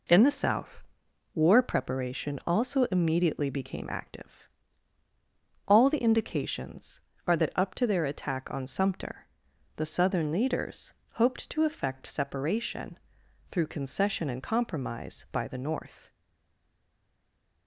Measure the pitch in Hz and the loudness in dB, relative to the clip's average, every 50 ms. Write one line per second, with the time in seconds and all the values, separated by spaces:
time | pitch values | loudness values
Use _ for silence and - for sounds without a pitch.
0 | _ - 170 185 233 285 - - - 135 110 107 - - - - - - _ _ | _ 6 6 8 8 6 4 2 0 0 0 -2 -6 -10 -16 -18 -18 -18 _ _
1 | _ _ _ _ _ _ _ - 156 165 202 254 247 - - 143 - - 131 131 | _ _ _ _ _ _ _ 2 4 6 6 6 4 4 -2 -2 -2 -2 -4 -4
2 | 127 127 127 - - 147 143 - - - 170 202 254 - - 269 262 - - 180 | -4 -4 -6 -6 -6 -6 -6 -4 -2 0 0 0 0 0 0 0 0 2 2 2
3 | 170 160 160 170 175 160 - - 147 139 131 143 131 - - - - - - - | 2 2 2 2 2 2 0 0 -4 -2 -2 -4 -6 -6 -8 -8 -6 -6 -6 -8
4 | - _ - - - - - - - _ _ _ _ _ _ _ _ _ _ _ | -8 _ -16 -16 -16 -16 -20 -20 -20 _ _ _ _ _ _ _ _ _ _ _
5 | _ _ _ _ _ _ _ _ _ _ _ _ _ - 202 220 254 269 302 - | _ _ _ _ _ _ _ _ _ _ _ _ _ 6 6 6 6 6 2 2
6 | - 226 220 220 220 - - 151 131 - - - 127 - - - - - - - | 2 4 4 4 2 0 -2 -2 -2 -2 -6 -8 -8 -10 -12 -14 -14 -14 -16 -16
7 | _ _ _ _ _ - 175 151 160 - - - 190 - - - 254 214 202 175 | _ _ _ _ _ 2 2 4 2 0 2 0 -2 -2 0 -2 0 2 2 0
8 | 160 139 151 - - 156 135 131 - - - 135 131 - - - 190 196 185 - | 0 -2 -4 -4 -4 -4 -4 -4 -4 -6 -6 -6 -4 -4 0 2 2 2 0 -2
9 | - - - - - _ _ _ _ _ _ _ _ _ _ - 156 - - - | -8 -10 -10 -12 -18 _ _ _ _ _ _ _ _ _ _ -4 -4 -2 2 2
10 | 180 190 190 175 160 147 151 190 247 262 - 123 - - - - - - _ _ | 2 2 2 0 0 0 0 0 0 0 0 -2 -2 -4 -6 -8 -10 -10 _ _
11 | _ _ _ - 226 254 254 - - - - 311 320 302 311 - - 135 131 - | _ _ _ 2 2 2 2 -2 -10 -6 -2 0 0 0 0 -2 -4 -4 -4 -6
12 | - - - - 139 - - 135 139 156 202 233 - - - - - - 175 - | -14 -8 -4 -4 -4 -2 -2 -4 -2 0 -2 -2 -4 -6 -8 -8 -10 -10 -12 -16
13 | _ _ _ _ _ _ _ _ _ - - 180 160 - - 143 139 135 - - | _ _ _ _ _ _ _ _ _ -4 -2 -2 -2 0 -2 -4 -4 -4 0 0
14 | 196 208 - - 165 143 120 127 - - 220 240 240 - - 143 127 120 117 117 | 0 0 0 -2 -2 -2 -2 -4 -4 -2 -2 -2 0 -2 -4 -4 -4 -4 -6 -8
15 | 71 - - - - _ - 127 120 123 135 127 131 151 160 - - - - - | -10 -10 -10 -12 -14 _ -4 -4 -2 -2 -6 -6 -4 -4 -4 -4 -6 -12 -20 -20
16 | - _ _ _ _ _ _ _ _ _ _ _ _ _ _ _ _ _ _ _ | -20 _ _ _ _ _ _ _ _ _ _ _ _ _ _ _ _ _ _ _
17 | _ _ _ _ _ _ _ _ _ _ _ _ _ | _ _ _ _ _ _ _ _ _ _ _ _ _